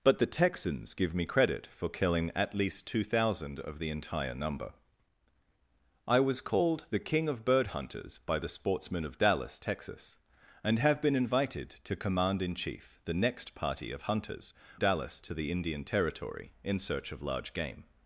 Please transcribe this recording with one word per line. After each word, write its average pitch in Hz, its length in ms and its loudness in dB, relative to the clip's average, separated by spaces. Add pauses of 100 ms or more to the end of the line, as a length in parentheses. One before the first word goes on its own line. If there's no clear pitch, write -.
But 131 140 8
the 120 80 4
Texans 107 680 0
give 85 180 2
me 87 120 2
credit 98 420 2
for - 200 -6
killing 85 480 2
at 98 200 0
least 98 320 0
two 110 160 0
thousand 98 560 0
of 76 180 -8
the 80 120 -2
entire 76 440 -2
number. 67 400 -4 (1300)
I 123 120 6
was 135 220 2
called 160 480 2
'the 110 120 0
king 156 280 0
of 117 160 -6
bird 127 220 4
hunters' - 580 -8
by 80 140 2
the 69 100 -2
sportsmen 92 560 -2
of 67 140 -10
Dallas, 90 400 2
Texas, - 580 -8 (460)
and 110 160 2
have 147 240 4
been 143 120 4
invited 123 540 0
to - 260 -6
command 92 460 2
in 90 140 -2
chief - 500 -8
the 82 80 -2
next 110 400 0
party 67 380 -4
of 67 120 -8
hunters - 520 -4 (200)
Dallas 90 460 0
to - 120 -10
the 76 160 -2
Indian 80 360 -2
Territory 78 680 -2 (100)
in 98 160 -2
search 73 360 -4
of 71 80 -10
large 65 320 -4
game. 73 320 -6 (200)